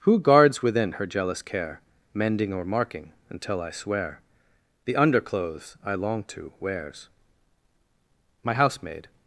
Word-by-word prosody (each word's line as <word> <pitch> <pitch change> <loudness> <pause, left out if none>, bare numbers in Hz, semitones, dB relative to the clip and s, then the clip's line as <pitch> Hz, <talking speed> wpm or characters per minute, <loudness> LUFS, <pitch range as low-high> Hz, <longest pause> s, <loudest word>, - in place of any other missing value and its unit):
Who 215 +3 +7
guards 145 -4 +8
within 115 -6 +1
her 100 - -5
jealous 90 0 -4
care, - - -6 0.3
Mending 105 -1 -1
or 95 -2 -5
marking, 115 +6 -4 0.2
until 100 -4 -6
I 85 - -7
swear, 100 +5 -5 0.6
The - - -2
underclothes 80 -3 +1
I 100 - -3
long 105 +3 -3
to - - -14
wears? 90 -7 -8 1.3
My - - -1
Housemaid. - - 0
100 Hz, 130 wpm, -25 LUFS, 90-115 Hz, 1.3 s, guards